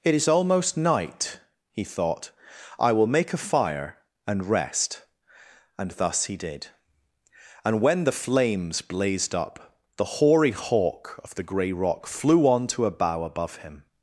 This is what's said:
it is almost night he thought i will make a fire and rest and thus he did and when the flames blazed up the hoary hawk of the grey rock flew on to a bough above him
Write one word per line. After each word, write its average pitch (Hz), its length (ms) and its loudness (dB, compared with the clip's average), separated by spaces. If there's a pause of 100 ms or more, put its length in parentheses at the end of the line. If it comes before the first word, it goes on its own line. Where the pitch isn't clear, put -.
it 160 120 4
is 147 120 2
almost 180 480 2
night 160 640 0 (320)
he 107 120 -4
thought - 480 -2 (480)
i 117 140 2
will 110 140 6
make 151 260 2
a 175 40 -4
fire 78 600 -2 (280)
and 98 220 -2
rest - 560 -2 (720)
and 95 140 -6
thus 87 340 -2
he 101 100 -8
did 78 320 -10 (960)
and 110 180 2
when 170 220 2
the 139 80 4
flames 110 720 0
blazed 95 540 -2
up - 420 -8 (200)
the 104 80 0
hoary 151 480 4
hawk - 720 -2
of - 120 -18
the 95 80 -6
grey 92 300 -2
rock 90 340 -2
flew 156 400 4
on 123 220 4
to 120 160 0
a 104 60 2
bough 82 340 -2
above 82 320 -6
him 73 280 -18 (180)